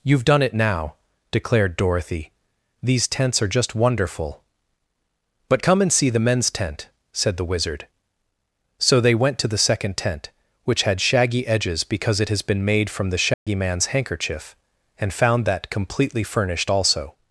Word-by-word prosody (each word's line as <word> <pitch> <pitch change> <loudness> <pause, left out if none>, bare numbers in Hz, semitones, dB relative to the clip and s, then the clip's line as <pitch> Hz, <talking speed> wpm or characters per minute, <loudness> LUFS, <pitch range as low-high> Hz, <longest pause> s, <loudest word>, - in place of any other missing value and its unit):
"You've 140 -3 +2
done 145 -1 +6
it 130 -4 +1
now!" 100 -9 -1 0.3
declared 100 -7 0
Dorothy. 90 -4 -3 0.5
"These 125 0 +2
tents 130 -3 +1
are 110 - 0
just 115 +5 -1
wonderful!" 100 - -1 1.0
"But 130 - +2
come 185 +4 +4
and 175 - +2
see 140 - +5
the 115 -2 0
men's 125 0 +2
tent," 70 - -7 0.2
said - - -1
the 90 - -4
Wizard. 90 -1 -4 0.9
So 130 -3 +5
they 120 -1 +4
went 130 +2 +1
to - - 0
the 105 -2 -3
second 105 -4 +2
tent, - - -5 0.3
which - - +1
had 95 -2 -1
shaggy 125 +3 +3
edges 95 -7 0
because 110 0 -2
it 110 - 0
has 105 -2 -1
been 100 -2 -2
made 105 0 +2
from 95 -2 -5
the 90 - -3
Shaggy 105 +3 0
Man's 90 -2 0
handkerchief, 135 -2 -4 0.4
and 100 -5 -3
found 120 +5 +2
that 95 -3 -2
completely 110 +4 -2
furnished 100 -3 -2
also. 100 -3 +1
110 Hz, 165 wpm, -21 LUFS, 95-120 Hz, 1.0 s, done